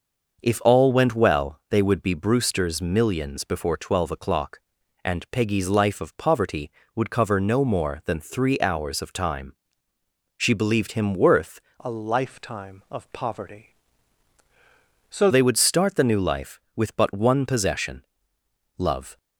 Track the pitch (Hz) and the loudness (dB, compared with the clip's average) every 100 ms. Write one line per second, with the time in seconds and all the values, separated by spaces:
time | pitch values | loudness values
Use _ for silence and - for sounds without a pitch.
0 | _ _ _ _ 117 110 - 123 135 127 | _ _ _ _ -2 2 6 6 6 4
1 | 127 113 110 76 71 - _ 104 98 90 | 2 4 4 4 0 -10 _ 2 4 2
2 | 95 82 98 123 - - 90 80 87 98 | 0 -2 2 2 2 -2 -4 -4 -2 0
3 | 117 85 71 69 - 90 87 78 - 95 | 0 -2 -6 -10 -8 -4 -2 -4 0 0
4 | 80 80 - 82 69 - _ _ _ _ | 0 -4 -2 -2 -4 -14 _ _ _ _
5 | - 87 - 123 110 101 90 104 104 - | -6 -6 -6 -4 -2 -2 0 2 2 -2
6 | 80 - 156 151 - 78 71 _ _ - | -12 -6 -2 0 -2 -6 -10 _ _ -6
7 | 110 - 101 98 98 123 135 95 76 71 | -4 -2 0 0 0 0 0 0 -2 -6
8 | - 80 - - 131 135 98 82 73 69 | -6 -6 -6 -4 -2 0 0 -2 -6 -8
9 | - - 90 69 67 _ _ _ _ _ | -8 -6 -4 -6 -12 _ _ _ _ _
10 | _ _ _ _ - 104 107 113 104 - | _ _ _ _ -2 0 2 0 -2 -2
11 | 104 92 147 95 - - _ _ 127 113 | -2 2 4 4 0 -18 _ _ -10 -8
12 | 107 120 131 - - 110 98 95 _ 127 | -2 -2 -2 -10 -16 -14 -14 -20 _ -14
13 | _ - 123 110 95 104 _ _ _ _ | _ -8 -8 -8 -14 -16 _ _ _ _
14 | _ _ _ _ _ _ _ _ _ _ | _ _ _ _ _ _ _ _ _ _
15 | _ - 202 131 123 117 - 170 196 - | _ 0 4 6 4 2 2 2 0 2
16 | 127 104 87 69 67 - _ - 107 - | 2 2 0 -2 -8 -18 _ -4 -4 0
17 | 107 98 113 135 131 127 95 71 - 64 | 0 2 2 2 0 0 0 -2 -8 -10
18 | _ _ _ _ _ _ _ - 90 65 | _ _ _ _ _ _ _ -4 -2 -2
19 | 67 - _ | -8 -20 _